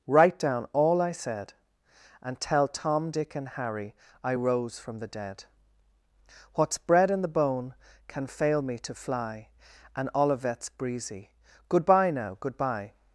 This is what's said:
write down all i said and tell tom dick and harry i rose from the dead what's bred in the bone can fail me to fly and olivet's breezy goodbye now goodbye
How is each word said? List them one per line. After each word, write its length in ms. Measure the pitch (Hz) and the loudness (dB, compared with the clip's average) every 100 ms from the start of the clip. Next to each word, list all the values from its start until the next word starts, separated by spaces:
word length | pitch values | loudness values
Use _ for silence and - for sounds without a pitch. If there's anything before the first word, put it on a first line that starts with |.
| - | 4
write 320 | 143 175 - | 6 6 6
down 280 | 147 120 - | 0 0 -2
all 280 | 139 156 175 | 2 4 4
i 100 | 175 | 0
said 420 | 170 131 107 98 _ _ _ _ _ - - | -4 -6 -6 -8 _ _ _ _ _ -20 -12
and 180 | 127 127 | -10 -10
tell 280 | - 147 139 | 0 2 2
tom 440 | - 156 151 165 | 0 0 0 0
dick 240 | 156 151 | -4 -4
and 140 | 147 135 | -6 -8
harry 460 | 139 123 107 104 _ - - | -6 -6 -6 -8 _ -20 -8
i 100 | 127 | -4
rose 460 | 127 123 123 120 - | 0 2 0 -2 -10
from 220 | - 113 | -12 -10
the 80 | 110 | -10
dead 380 | 107 101 95 - _ _ _ _ _ _ _ _ - - | -8 -10 -12 -20 _ _ _ _ _ _ _ _ -20 -10
what's 240 | - 156 - | -2 -2 -2
bred 320 | - 170 190 | 4 4 4
in 120 | 196 | 0
the 60 | 180 | -2
bone 460 | 160 143 127 127 - - - - | 0 0 -2 -8 -16 -20 -20 -14
can 200 | 143 135 | -10 -10
fail 360 | - 151 151 | -2 0 0
me 160 | 131 120 | -2 -8
to 140 | - | -10
fly 560 | 120 - 123 113 110 110 _ - - - | -10 -6 -4 -4 -10 -18 _ -20 -20 -12
and 160 | - 131 | -6 -2
olivet's 540 | 139 143 135 127 117 - | 2 2 2 -2 -4 -10
breezy 640 | - 127 123 - 98 - _ _ - _ | -6 -6 -4 -8 -14 -16 _ _ -20 _
goodbye 420 | 175 156 190 185 | 2 6 6 6
now 240 | 139 104 95 | 0 -6 -6
goodbye 540 | 139 123 135 110 101 _ _ | -8 -4 -4 -4 -8 _ _